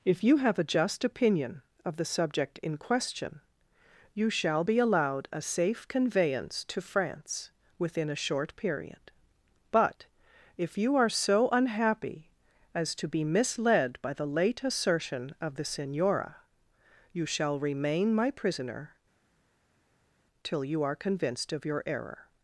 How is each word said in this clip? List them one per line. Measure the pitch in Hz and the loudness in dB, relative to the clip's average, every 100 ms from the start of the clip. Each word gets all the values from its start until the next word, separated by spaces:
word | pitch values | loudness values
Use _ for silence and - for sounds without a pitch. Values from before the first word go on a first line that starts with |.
If | - 175 | 2 4
you | 220 294 | 4 6
have | 262 190 | 4 0
a | |
just | 156 170 175 - | 0 0 0 0
opinion | 247 - 233 185 123 139 _ _ | -4 2 2 4 -2 -8 _ _
of | 180 160 | -8 -4
the | |
subject | 160 - 160 151 139 - | -2 0 0 -2 -4 -4
in | 160 151 | -8 -8
question, | - 247 - - - 151 _ _ _ _ _ - _ | -2 -2 0 -8 -10 -12 _ _ _ _ _ -20 _
you | 208 220 | -2 -2
shall | - 170 156 | 0 0 0
be | 175 226 | 2 2
allowed | 240 180 143 135 - | 4 2 2 -2 -6
a | 160 | -8
safe | - - 175 233 - | -6 0 0 -2 -4
conveyance | 262 254 196 160 131 - - - | 0 2 2 2 0 -6 -10 -8
to | - | -8
France, | - 202 170 - - - - _ _ _ | -2 -2 -2 -6 -10 -10 -10 _ _ _
within | 170 165 151 | -4 -2 -4
a | |
short | 143 - 143 151 | -4 -2 -2 -4
period; | - 190 151 - - - _ _ _ _ _ _ | -4 -4 -4 -8 -16 -20 _ _ _ _ _ _
but, | 226 208 - - _ _ - - - | 4 4 0 -20 _ _ -20 -18 -4
if | 170 - | -4 0
you | 226 | 2
are | 277 226 | 4 4
so | - - 202 240 | 2 4 4 4
unhappy | 247 254 208 220 214 131 156 - _ _ _ _ | 4 2 2 0 0 -6 -10 -18 _ _ _ _
as | 170 160 | -4 -4
to | - 165 | -4 -2
be | 160 | 0
misled | 151 175 254 - 226 202 131 127 | 2 2 2 0 4 4 4 -4
by | 127 | -8
the | 139 147 | -4 -2
late | 151 190 - | 2 2 0
assertion | 269 - - 165 - 131 127 - | -4 -2 0 0 0 -6 -8 -8
of | 160 139 | -8 -6
the | |
Signora, | 143 - 139 143 190 151 - - _ _ _ _ _ - _ | -8 -6 -6 0 2 0 -4 -12 _ _ _ _ _ -20 _
you | 175 | -6
shall | 156 - 151 143 | -4 -2 -2 0
remain | 147 139 143 160 214 | -2 0 0 2 2
my | 220 247 | 2 0
prisoner, | 277 202 160 127 110 147 _ _ _ _ _ _ _ _ _ _ _ _ _ _ _ | 0 -2 -2 -6 -8 -12 _ _ _ _ _ _ _ _ _ _ _ _ _ _ _
till | - 160 | -6 -4
you | 135 156 | -2 0
are | 139 147 | -2 -2
convinced | 196 190 139 123 - | -2 0 -2 -2 -6
of | 151 151 | -6 -4
your | 147 - | -4 -4
error." | 127 - - - _ | -6 -8 -14 -18 _